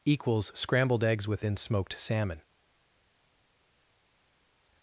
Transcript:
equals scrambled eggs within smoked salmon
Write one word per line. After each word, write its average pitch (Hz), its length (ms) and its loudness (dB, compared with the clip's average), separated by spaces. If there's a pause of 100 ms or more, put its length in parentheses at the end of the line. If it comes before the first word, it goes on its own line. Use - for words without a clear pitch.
equals 123 500 0
scrambled 127 500 0
eggs 110 240 0
within 104 300 -2
smoked - 420 -2
salmon 101 420 -2 (2500)